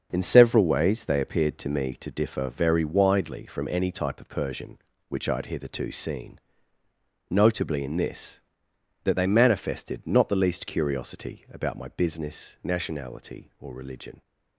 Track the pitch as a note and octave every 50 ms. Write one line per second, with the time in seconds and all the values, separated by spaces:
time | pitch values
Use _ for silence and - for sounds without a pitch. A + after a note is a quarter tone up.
0 | _ _ - F2+ F#2 - - B2 B2 A2+ A2+ A2+ F#2+ D#2+ C#2 C#2 D#2+ F#2+ A2 -
1 | - - D2 C#2+ C2+ - - F2 D#2 D2+ D2 - - C#2+ C#2+ C#2+ C2+ C2 - -
2 | - D2+ C#2 D2+ D2+ C#2+ - - C2+ C2 C2 - E2+ E2 E2 E2+ D#2+ D2+ D#2 G2
3 | G2 F#2+ G2 G2+ E2+ - C2 A1 A1+ - - D2+ D2 A1 C#2+ F2+ F#2 F#2 - -
4 | D2+ C#2 - - - _ - D#2 C#2+ C2+ B1+ - A1+ G#1+ A1 _ _ _ _ _
5 | _ _ C#2 C2+ - - C2+ B1 B1 - E2 C#2 C2 C2+ - - C2+ A1+ A1 -
6 | - - D2 B1+ A1+ G1+ G1+ - _ _ _ _ _ _ _ _ _ _ _ _
7 | _ _ _ _ _ _ F#2 G2+ G#2 A2+ A2+ - F#2+ C#2 D2 C#2+ C#2 C2+ D2+ F2
8 | E2+ - - - - - - - _ _ _ _ _ _ _ _ _ _ _ _
9 | _ G2 - F2+ F#2 F#2+ G#2 A2+ B2 B2 G#2 - - - C2+ - - - C2+ -
10 | - - F#2+ B2 - - G2+ F#2+ F#2+ F#2 F2 - - - - E2+ D2+ C#2+ C#2 C2
11 | - - - - - A#1+ - - _ - - C#2+ D2 C#2+ - G#1 B1+ C2 _ -
12 | F2 E2 D#2+ E2 D#2 D2 - - - - - _ - F2+ F2+ F2 - - D#2+ C#2+
13 | C2 B1 A1+ A1+ - - B1 G#1 - - _ _ D2 C#2 B1 C2 C2 C2+ C2 B1
14 | - A#1 A1 - _ _ _ _ _ _ _